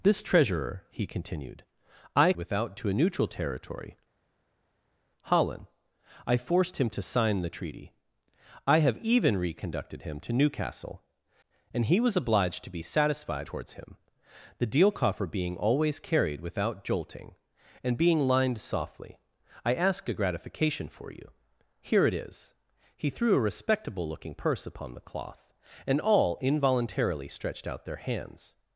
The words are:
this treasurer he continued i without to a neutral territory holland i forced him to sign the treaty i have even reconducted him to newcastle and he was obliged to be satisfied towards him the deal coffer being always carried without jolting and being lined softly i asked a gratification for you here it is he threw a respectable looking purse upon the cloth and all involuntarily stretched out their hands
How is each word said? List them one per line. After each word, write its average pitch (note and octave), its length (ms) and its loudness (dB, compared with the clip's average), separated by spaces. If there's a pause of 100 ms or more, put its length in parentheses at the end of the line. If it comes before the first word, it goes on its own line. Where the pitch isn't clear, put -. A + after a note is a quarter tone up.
this G#3 200 4
treasurer F#2+ 640 2
he - 160 -4
continued D2 580 -8 (520)
i E3 220 6
without G2+ 420 -4
to - 120 -2
a F#2+ 40 2
neutral B2+ 340 2
territory - 680 -6 (1300)
holland G2 420 2 (580)
i B2+ 120 2
forced F3 440 0
him A#2+ 100 2
to G2 120 -4
sign G#2+ 400 2
the E2+ 80 -2
treaty C#2+ 420 -10 (760)
i D3+ 120 6
have C#3+ 200 4
even G3+ 380 4
reconducted E2 640 -4
him D2+ 200 -6
to - 120 -6
newcastle A#2 680 -2 (720)
and A#2+ 100 2
he F3 160 4
was A#3+ 160 2
obliged G#2+ 460 2
to F#2 80 -12
be F2 100 -6
satisfied C#3 680 -2
towards C#2 320 -10
him - 220 -16 (600)
the A#2+ 80 0
deal D#3 260 4
coffer G#2 340 0
being F2 300 -2
always C#3+ 420 2
carried D#2+ 440 0
without G2+ 420 -4
jolting - 520 -6 (460)
and B2 140 0
being D#3+ 320 4
lined B2+ 320 2
softly - 580 -6 (460)
i A#2+ 100 2
asked F3+ 360 0
a G#2+ 40 -2
gratification F#2 760 -2
for - 200 -12
you - 200 -14 (500)
here F#3+ 260 4
it G#2+ 60 4
is - 420 -8 (440)
he D3+ 100 -2
threw A3+ 260 2
a D3 60 6
respectable G2+ 680 -2
looking D#2 280 -8
purse - 320 -2
upon C#2+ 260 -10
the - 160 -14
cloth - 460 -10 (320)
and C#3 160 2
all B2 400 4
involuntarily B2+ 840 0
stretched - 380 -6
out C2 200 -8
their D#2 100 -4
hands - 600 -8 (200)